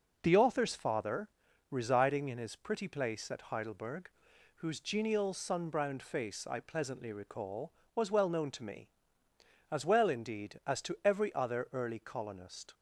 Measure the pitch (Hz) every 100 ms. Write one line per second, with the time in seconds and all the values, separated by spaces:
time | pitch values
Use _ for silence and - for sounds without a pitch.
0 | _ _ 170 185 247 - 226 - 131 110
1 | 104 135 214 _ _ _ _ 135 113 123
2 | 135 143 143 120 113 - - 214 196 143
3 | 123 110 - - - 117 110 107 113 156
4 | 180 _ _ - - _ 160 147 - 202
5 | 220 214 196 180 - 180 165 156 143 135
6 | - 156 110 - - 123 - 160 135 117
7 | 117 104 101 - 98 104 151 _ _ -
8 | 208 208 190 165 143 - 107 - - _
9 | _ _ _ _ - _ _ 151 147 226
10 | 214 120 113 107 104 - - 131 - 175
11 | 202 196 214 143 123 120 - 131 120 113
12 | - 123 107 95 90 - - -